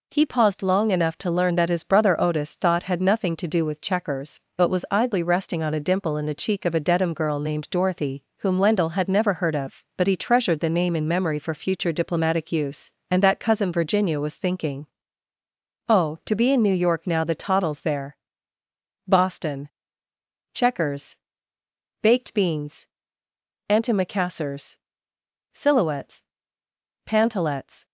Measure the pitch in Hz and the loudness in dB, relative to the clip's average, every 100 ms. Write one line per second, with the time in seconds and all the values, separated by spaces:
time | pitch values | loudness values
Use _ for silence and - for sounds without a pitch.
0 | _ - 302 247 214 - 190 190 220 185 | _ 0 0 4 2 2 0 2 2 2
1 | 165 - 185 170 180 170 170 170 - 196 | 0 -2 -2 0 2 2 2 0 2 4
2 | 208 170 175 160 147 - 180 170 - 175 | 4 2 2 0 -4 -2 0 0 -2 0
3 | 185 220 175 165 165 170 156 151 - 180 | 2 0 -2 -4 -2 0 -2 -4 -4 -4
4 | - 135 139 - _ - 180 180 - 202 | -2 -6 -6 -14 _ 0 0 0 -2 -2
5 | 240 196 170 180 - 165 156 151 147 190 | 0 0 0 0 0 -2 -2 -2 0 0
6 | 160 151 151 147 - 208 175 160 151 175 | 0 -2 -4 -2 -2 0 0 0 0 0
7 | 180 156 156 147 151 151 - 175 190 180 | 0 -2 -2 -2 -2 -4 -4 -2 -2 -2
8 | 143 139 _ _ 190 185 196 214 165 165 | -4 -6 _ _ -2 2 2 2 0 0
9 | 185 190 214 175 170 151 135 - _ - | 0 2 0 0 -2 -2 -6 -12 _ -2
10 | 185 190 - 247 240 156 160 170 180 170 | 0 0 2 2 2 0 0 0 0 0
11 | 151 175 180 151 - 156 - 190 180 160 | 0 0 0 -2 -6 -6 -4 -2 -2 -2
12 | 170 170 160 165 - 160 143 143 - _ | -2 0 0 -2 -2 -2 -2 -6 -14 _
13 | _ 185 196 - - 214 190 175 160 208 | _ 2 2 2 0 0 0 -2 0 0
14 | 196 151 151 - 180 180 151 135 147 _ | 0 0 -4 -4 -4 -2 -4 -6 -12 _
15 | _ _ _ _ _ _ _ _ - 208 | _ _ _ _ _ _ _ _ 0 2
16 | 160 160 - 202 247 269 208 185 175 165 | 2 -4 -4 0 2 4 2 2 2 0
17 | - 165 160 160 - 190 175 147 165 143 | 0 -2 0 -4 0 0 0 -2 -4 -4
18 | 139 _ _ _ _ _ _ _ _ _ | -6 _ _ _ _ _ _ _ _ _
19 | - 180 185 - 156 139 147 _ _ _ | 2 2 2 -2 -4 -4 -10 _ _ _
20 | _ _ _ _ _ - 247 247 151 143 | _ _ _ _ _ -2 0 0 -4 -4
21 | - - _ _ _ _ _ _ _ _ | -10 -16 _ _ _ _ _ _ _ _
22 | 214 247 - - 185 156 147 - - _ | 2 2 0 -2 0 -2 -6 -12 -20 _
23 | _ _ _ _ _ _ - 214 233 202 | _ _ _ _ _ _ 0 0 2 0
24 | 185 202 180 - 147 139 - - _ _ | 0 -2 -4 -4 -6 -6 -12 -18 _ _
25 | _ _ _ _ _ - 285 277 165 143 | _ _ _ _ _ -2 2 2 2 -2
26 | - - _ _ _ _ _ _ _ _ | -8 -18 _ _ _ _ _ _ _ _
27 | - 214 226 208 160 139 - - _ | -2 0 2 0 -2 -4 -10 -20 _